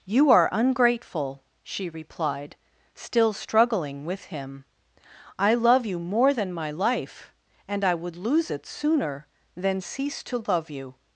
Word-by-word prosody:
"You 255 Hz, +8 st, +5 dB
are 170 Hz, -, +7 dB
ungrateful," 230 Hz, -, +1 dB, 0.2 s
she 190 Hz, -, -5 dB
replied, 155 Hz, -3 st, -5 dB, 0.4 s
still 225 Hz, -2 st, +1 dB
struggling 200 Hz, -, +1 dB
with 185 Hz, +5 st, -6 dB
him; 135 Hz, -4 st, -9 dB, 0.7 s
"I 205 Hz, +3 st, +4 dB
love 240 Hz, +1 st, +5 dB
you 185 Hz, -5 st, -3 dB
more 225 Hz, +11 st, +3 dB
than 210 Hz, -8 st, -2 dB
my 160 Hz, -3 st, -4 dB
life, 200 Hz, +11 st, -2 dB, 0.4 s
and 200 Hz, 0 st, -3 dB
I 185 Hz, -2 st, +4 dB
would 175 Hz, 0 st, -6 dB
lose 275 Hz, -, 0 dB
it -, -, -5 dB
sooner 250 Hz, -, -1 dB, 0.3 s
than 190 Hz, +2 st, -1 dB
cease 275 Hz, +9 st, -5 dB
to 245 Hz, -2 st, -4 dB
love 170 Hz, -5 st, 0 dB
you. 135 Hz, -2 st, -9 dB
190 Hz, 145 wpm, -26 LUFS, 155-235 Hz, 0.7 s, are